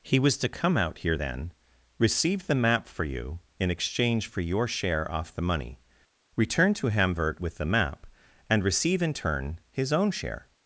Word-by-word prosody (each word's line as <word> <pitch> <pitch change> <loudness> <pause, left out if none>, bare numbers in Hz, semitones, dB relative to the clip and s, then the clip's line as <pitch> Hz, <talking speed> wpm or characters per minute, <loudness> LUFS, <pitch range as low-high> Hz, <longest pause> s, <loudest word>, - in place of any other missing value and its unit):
He 130 - +3
was 140 0 +4
to - - 0
come - - +1
out - - 0
here 80 -1 0
then, 75 +2 -5 0.5
receive 180 - +3
the 150 - +2
map 115 -2 +3
for 85 - -5
you 65 +3 -7 0.2
in 95 -2 +1
exchange 115 +5 0
for 95 - -5
your 95 +8 0
share 85 -9 -1
off 80 0 -5
the - - -7
money, 80 -8 -3 0.6
return 165 - +4
to 130 - -1
Hamvert 90 -7 +1
with 85 -2 -6
the - - -4
map, - - +1 0.4
and 110 -2 +4
receive 165 - +2
in 165 -3 +1
turn 75 - -3
his 135 0 -2
own 195 +7 +3
share. 190 - -6
95 Hz, 185 wpm, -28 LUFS, 80-130 Hz, 0.6 s, was